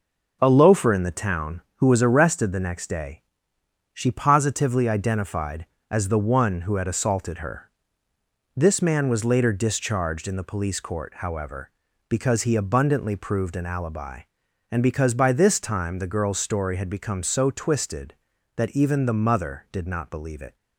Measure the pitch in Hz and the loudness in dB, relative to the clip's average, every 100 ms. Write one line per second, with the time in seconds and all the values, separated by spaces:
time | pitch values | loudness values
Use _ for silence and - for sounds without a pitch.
0 | _ _ _ _ 131 131 165 196 123 98 | _ _ _ _ 6 8 8 8 4 2
1 | 87 - 107 85 78 87 _ _ 131 120 | 0 -4 -4 -2 -4 -10 _ _ 4 6
2 | 120 127 165 - 107 95 92 87 - 85 | 6 6 4 4 -2 -2 -4 -6 -8 -8
3 | 71 78 _ _ _ _ _ _ _ - | -8 -12 _ _ _ _ _ _ _ -4
4 | 127 - 143 143 139 - 139 123 120 107 | -4 0 2 4 2 0 0 0 0 0
5 | 113 110 98 85 76 78 - _ _ 110 | 0 -2 -4 -6 -6 -10 -14 _ _ -4
6 | 98 110 104 127 113 87 87 101 92 87 | 0 0 2 2 2 -2 -2 -2 -2 -2
7 | 110 98 - 78 69 - - _ _ _ | -2 -2 -4 -10 -10 -12 -18 _ _ _
8 | _ _ _ _ _ - 170 196 175 151 | _ _ _ _ _ 2 2 4 0 2
9 | 139 113 117 123 123 98 110 - - 104 | 2 0 2 2 2 2 -2 -2 -4 -2
10 | 82 80 - 95 90 104 101 92 - 85 | -2 -4 -6 -8 -6 -4 -4 -4 -6 -8
11 | 67 - 90 80 73 69 - _ _ _ | -8 -8 -8 -6 -8 -12 -16 _ _ _
12 | _ 117 135 117 123 110 98 123 143 143 | _ -2 2 2 2 0 2 0 2 0
13 | 101 101 - 101 92 90 87 90 85 80 | -2 -6 -4 -2 -2 -6 -6 -6 -8 -8
14 | 69 64 - _ _ _ _ 117 123 131 | -12 -14 -20 _ _ _ _ 0 0 2
15 | 131 120 131 127 202 - - 101 85 92 | 0 2 2 4 4 2 -4 -4 -4 -6
16 | 92 107 101 95 - 104 95 92 95 98 | -4 -2 -2 -2 -2 -2 -2 -2 -4 -6
17 | - 95 87 - 135 - - 143 - 73 | -4 -4 -2 0 0 0 -2 -2 -2 -8
18 | 67 _ _ _ _ - 113 139 143 143 | -12 _ _ _ _ -4 -2 0 0 2
19 | 123 110 110 117 80 69 _ 98 87 87 | 0 0 2 0 -2 -10 _ -8 -6 -8
20 | - 80 80 76 67 _ _ | -8 -10 -10 -12 -16 _ _